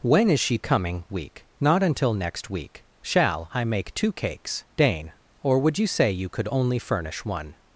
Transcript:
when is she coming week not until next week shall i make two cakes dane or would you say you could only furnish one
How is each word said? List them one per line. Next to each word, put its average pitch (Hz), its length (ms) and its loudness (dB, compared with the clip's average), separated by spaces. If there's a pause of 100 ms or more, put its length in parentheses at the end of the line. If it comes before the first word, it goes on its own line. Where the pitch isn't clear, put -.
when 185 280 4
is 143 80 4
she - 180 0
coming 90 520 0
week 87 360 -8 (140)
not 160 220 4
until 143 300 2
next 90 360 -4
week - 360 -8 (180)
shall 87 500 0
i 123 120 -2
make 113 280 -2
two 214 200 0
cakes - 500 -6 (140)
dane 110 340 2 (320)
or 131 160 4
would 147 200 2
you 208 100 0
say 113 240 2
you 92 160 -4
could - 200 -4
only 123 300 0
furnish 85 460 -4
one 76 320 -6 (180)